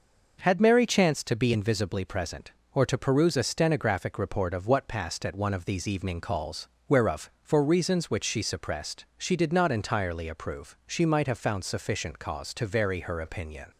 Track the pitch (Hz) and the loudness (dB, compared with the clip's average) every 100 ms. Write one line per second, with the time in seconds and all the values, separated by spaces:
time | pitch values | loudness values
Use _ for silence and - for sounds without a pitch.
0 | _ _ _ _ 180 185 220 240 240 - | _ _ _ _ 0 6 6 6 4 4
1 | 175 143 - 110 123 110 101 104 98 101 | 4 2 -2 0 2 2 0 0 -2 -2
2 | 92 98 85 76 - _ _ 147 127 127 | -4 -4 -4 -8 -16 _ _ 0 0 0
3 | - 135 170 135 110 - 160 147 113 92 | 2 4 4 2 -2 2 2 2 2 0
4 | 104 - 98 107 90 90 98 135 - 113 | -2 -4 -2 0 -2 -2 2 0 2 -6
5 | 82 - 98 95 101 98 87 95 104 95 | -6 -6 -6 -2 -2 -2 -2 -4 -2 -4
6 | 95 85 - 80 76 - - _ _ 139 | -4 -6 -4 -4 -4 -10 -14 _ _ 4
7 | 107 76 - _ - 151 143 180 170 180 | 4 0 -10 _ 0 2 4 2 2 -2
8 | - 104 - 110 - 87 - 78 - - | 0 -2 -2 -2 -4 -6 -6 -6 -8 -14
9 | - _ - 175 165 180 175 113 - 110 | -18 _ -4 0 2 2 2 0 0 -2
10 | 92 85 80 80 - 71 - - - - | -2 -4 -6 -8 -8 -8 -12 -20 -10 0
11 | 165 151 135 113 120 98 - 113 - 104 | 2 2 0 -2 -2 -2 -4 -6 -4 -4
12 | 87 - - 73 69 - 110 110 101 92 | -6 -8 -8 -8 -8 -8 -2 0 0 -2
13 | - 85 80 - 78 73 - | -6 -8 -6 -8 -10 -12 -16